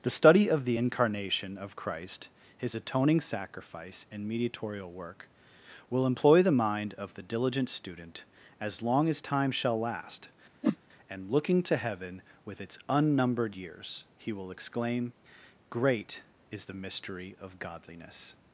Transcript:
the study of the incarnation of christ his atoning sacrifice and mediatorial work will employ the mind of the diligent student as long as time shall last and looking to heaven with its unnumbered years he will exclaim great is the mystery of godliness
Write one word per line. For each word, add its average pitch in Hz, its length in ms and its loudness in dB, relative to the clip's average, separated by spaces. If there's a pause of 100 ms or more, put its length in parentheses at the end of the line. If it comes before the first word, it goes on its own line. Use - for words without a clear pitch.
the 127 60 0
study 175 400 8
of 143 160 2
the 120 140 2
incarnation 101 800 0
of 98 180 -10
christ 87 540 -8 (260)
his 123 180 -4
atoning 135 460 2
sacrifice 95 880 -8
and 104 160 -8
mediatorial 107 640 -4
work 87 400 -14 (600)
will 131 160 2
employ 147 360 8
the 185 100 4
mind 104 420 2
of 101 200 -10
the 98 80 -12
diligent 123 460 -2
student 85 560 -12 (380)
as 104 200 -6
long 135 280 2
as 147 100 -2
time 139 320 0
shall 123 260 0
last 110 520 -6 (800)
and 95 200 -10
looking 175 340 4
to 170 120 2
heaven 92 460 -6 (240)
with 101 120 -10
its - 200 -12 (100)
unnumbered 127 680 2
years 92 500 -12 (120)
he - 160 -6
will 98 180 -8
exclaim 120 600 -4 (560)
great 120 540 0 (280)
is 104 140 -8
the 98 160 -10
mystery 95 580 -8
of 95 200 -14
godliness 85 720 -12 (220)